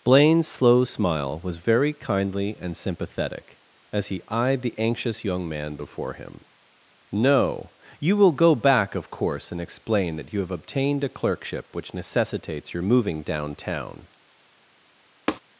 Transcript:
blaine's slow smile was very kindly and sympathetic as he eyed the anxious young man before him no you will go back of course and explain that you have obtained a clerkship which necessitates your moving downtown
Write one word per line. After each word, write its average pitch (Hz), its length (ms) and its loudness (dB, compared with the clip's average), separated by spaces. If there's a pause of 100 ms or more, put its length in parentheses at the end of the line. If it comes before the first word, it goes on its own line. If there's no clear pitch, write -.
blaine's 156 440 6
slow 123 360 4
smile 80 580 -2
was 87 180 -6
very 123 340 2
kindly 98 640 -2
and 87 160 -6
sympathetic - 840 -6 (320)
as 101 160 -4
he 92 200 -6
eyed 123 340 0
the 120 160 -4
anxious 113 480 -2
young 92 200 -2
man 76 300 -6
before 71 380 -8
him 50 320 -16 (680)
no 101 600 2 (280)
you 180 160 0
will 202 160 6
go 160 240 6
back 117 380 2
of 90 160 -6
course 76 420 -4
and 87 80 -4
explain 87 560 -2
that 71 160 -8
you 101 80 -2
have 90 120 -4
obtained 139 520 -2
a 135 60 -4
clerkship - 640 -4
which - 160 -8
necessitates 92 800 -4
your 87 100 -4
moving 98 400 2
downtown 76 840 -6 (1500)